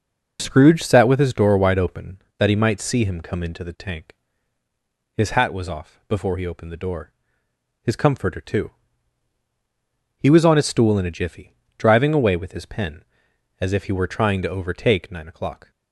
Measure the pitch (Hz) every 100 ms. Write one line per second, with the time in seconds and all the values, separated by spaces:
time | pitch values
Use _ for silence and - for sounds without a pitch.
0 | _ _ _ - - 135 143 165 - 127
1 | 113 135 139 - 104 98 95 95 90 -
2 | 87 95 _ _ 104 104 110 101 - 127
3 | 104 87 - 90 85 82 85 82 - 80
4 | - _ _ _ _ _ _ _ _ _
5 | _ - 107 - 113 92 85 80 - _
6 | _ 104 98 90 87 82 82 85 92 85
7 | 78 _ _ _ _ _ _ _ - -
8 | 151 131 95 85 - 113 - _ _ _
9 | _ _ _ _ _ _ _ _ _ _
10 | _ _ 135 165 165 151 - - 110 104
11 | 90 80 87 - - _ _ _ 110 113
12 | 147 156 110 90 92 - - - 92 82
13 | _ _ _ _ _ _ 95 98 - 92
14 | 92 - 107 98 87 92 90 87 127 95
15 | - 87 80 _ 90 71 - _ _